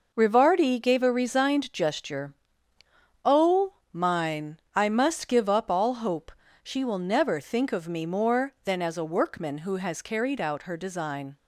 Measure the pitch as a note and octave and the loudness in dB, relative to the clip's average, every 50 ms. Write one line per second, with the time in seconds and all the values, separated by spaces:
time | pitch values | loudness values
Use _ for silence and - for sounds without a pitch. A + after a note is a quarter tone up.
0 | _ _ _ A#3 A3 G#3+ G#3 B3 C4+ D#4+ F#4 F4+ D#4+ B3+ B3+ A#3 - B3 B3+ B3+ | _ _ _ 2 2 6 6 6 6 6 6 4 4 2 2 0 2 2 2 4
1 | B3+ B3+ A#3+ B3 B3 A#3 - C4 C4+ C#4 C#4+ C#4+ C#4 - - - F3 D3+ D3 - | 2 2 2 0 -2 0 0 0 2 2 2 0 -2 -4 -4 -2 -2 -2 -2 -4
2 | - - D3 C#3 C#3+ C#3+ - _ _ _ _ _ _ _ _ _ _ _ _ _ | -10 -8 -8 -8 -8 -10 -14 _ _ _ _ _ _ _ _ _ _ _ _ _
3 | _ _ _ _ - A#3+ C#4 D4+ D#4+ E4+ F4+ F#4+ G4 F#4+ _ _ _ _ - E3+ | _ _ _ _ 2 4 6 6 6 6 4 4 2 0 _ _ _ _ -4 0
4 | F3+ F3+ F3 E3+ E3 D#3+ D#3 D3+ D3+ D3+ D#3 _ _ _ _ G3 G#3 G#3 G#3+ A#3 | 0 2 2 2 0 -2 -2 -4 -6 -10 -12 _ _ _ _ 0 2 2 2 2
5 | C4 D#4+ D#4+ - - - B3 A#3+ G#3+ G3+ G3+ A3 A3 - F3+ F3+ G#3 B3 B3+ A#3 | 2 2 0 -4 -4 2 2 2 2 4 0 0 0 0 0 0 2 0 -2 -2
6 | A3+ G#3 - D#3 _ - - _ _ _ _ _ _ - - C4+ C4+ B3 G#3 F#3 | -2 -4 -4 -4 _ -14 -20 _ _ _ _ _ _ -8 -6 -4 -2 -2 -4 -4
7 | F3+ F3+ G#3 C4+ D#4+ C4 F3 D3 - - - A#3 C4+ C4 A#3+ F#3 D#3+ E3+ E3+ E3 | -2 0 0 0 2 0 -2 -4 -4 -4 -2 -2 0 0 -2 -4 -4 -6 -6 -6
8 | D#3+ E3 F3+ G3+ A3 A3+ A#3+ B3 C4+ C#4 _ _ _ G3 F#3+ F3+ F3 E3 E3 F3 | -4 -4 -2 0 0 2 2 0 -2 -4 _ _ _ -4 -2 -2 -2 -4 -4 -4
9 | D#3+ D#3 D#3+ G#3 D#4+ E4 - - F3 D3+ C#3+ D3 D#3+ G3+ F#3+ F#3 F#3 F#3+ D#3+ - | -6 -4 0 -2 -2 -2 -4 -8 -8 -8 -8 -8 -6 -6 -6 -4 -4 -6 -8 -8
10 | - - A3+ A3 A#3 C4+ C#4+ A#3 F3 D3+ D3 C#3+ - F#3 F3 D#3+ F3+ F#3+ F3 F3+ | -10 -8 -4 -4 -2 -4 -4 -4 -4 -4 -4 -6 -8 -10 -10 -8 -8 -8 -8 -6
11 | D#3+ D3+ C#3+ C#3+ C#3 C#3 C#3+ _ _ | -6 -6 -6 -8 -10 -12 -14 _ _